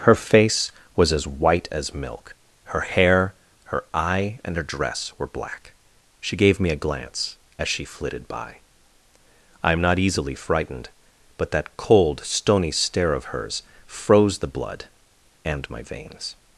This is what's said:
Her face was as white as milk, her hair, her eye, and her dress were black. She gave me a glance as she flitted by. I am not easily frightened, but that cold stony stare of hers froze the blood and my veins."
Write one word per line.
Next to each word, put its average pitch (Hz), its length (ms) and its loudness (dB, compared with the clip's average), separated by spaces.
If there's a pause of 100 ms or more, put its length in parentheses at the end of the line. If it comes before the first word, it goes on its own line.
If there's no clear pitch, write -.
Her 113 140 6
face - 560 2 (240)
was 80 180 4
as 73 140 -2
white 82 460 0
as - 200 -6
milk, - 440 -12 (300)
her - 140 -4
hair, 92 540 4 (300)
her - 180 -6 (100)
eye, 95 520 -2
and 87 120 -6
her 82 60 -4
dress 69 560 -6
were 69 80 -6
black. - 460 -12 (480)
She - 160 -6
gave 98 240 6
me 87 100 2
a 76 60 -2
glance - 600 -6 (220)
as 76 80 -4
she - 180 -6
flitted - 440 -10
by. 117 300 -12 (1000)
I 85 120 2
am 85 80 0
not 90 180 2
easily 82 380 0
frightened, 80 540 -4 (460)
but - 140 -4
that - 260 -4
cold 85 460 4
stony 95 480 0
stare 85 420 -2
of 65 140 -4
hers - 360 -8 (240)
froze 104 520 4
the - 80 -4
blood - 380 -8 (600)
and 76 240 -6
my 58 140 -12
veins." - 540 -14 (200)